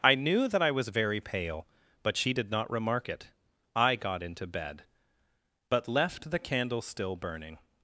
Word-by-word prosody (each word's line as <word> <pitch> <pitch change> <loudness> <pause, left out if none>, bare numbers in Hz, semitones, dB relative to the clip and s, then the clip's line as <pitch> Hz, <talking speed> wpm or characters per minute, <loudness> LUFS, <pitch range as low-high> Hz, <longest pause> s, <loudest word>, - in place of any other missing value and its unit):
I 135 +1 +11
knew 175 - +3
that 200 -7 +2
I 160 -2 +6
was 130 -3 0
very 105 -1 +1
pale, 85 -6 -5 0.4
but - - +1
she 130 - +3
did 125 -5 -1
not 110 0 -1
remark 115 +1 -1
it. - - -8 0.5
I 120 +2 +6
got 95 -5 -4
into 85 +2 -8
bed, 75 -4 -7 0.9
but 120 -2 +2
left 155 +5 0
the 175 - +1
candle 125 -5 -1
still 95 -1 -5
burning. 80 -3 -9
115 Hz, 175 wpm, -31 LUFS, 90-130 Hz, 0.9 s, I